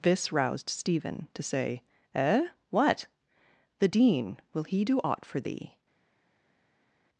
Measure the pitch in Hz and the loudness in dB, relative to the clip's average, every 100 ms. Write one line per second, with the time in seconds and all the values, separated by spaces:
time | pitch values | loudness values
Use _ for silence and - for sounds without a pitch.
0 | 175 185 - 151 127 135 - - - 165 | 2 2 0 0 0 -2 -6 -6 -2 -2
1 | - - 156 - 151 139 123 120 _ _ | -2 -10 -10 -10 -4 -4 -2 -6 _ _
2 | _ 139 135 226 349 - _ 185 285 - | _ -2 2 2 0 -8 _ 2 2 0
3 | - _ _ _ _ _ _ _ 196 208 | -6 _ _ _ _ _ _ _ 2 6
4 | 247 147 101 - _ 160 156 190 214 262 | 4 4 -2 -8 _ -8 -4 -2 0 0
5 | 151 - - 143 - - - _ _ _ | 0 -4 -4 -6 -6 -10 -12 _ _ _
6 | _ _ _ _ _ _ _ _ _ _ | _ _ _ _ _ _ _ _ _ _
7 | _ | _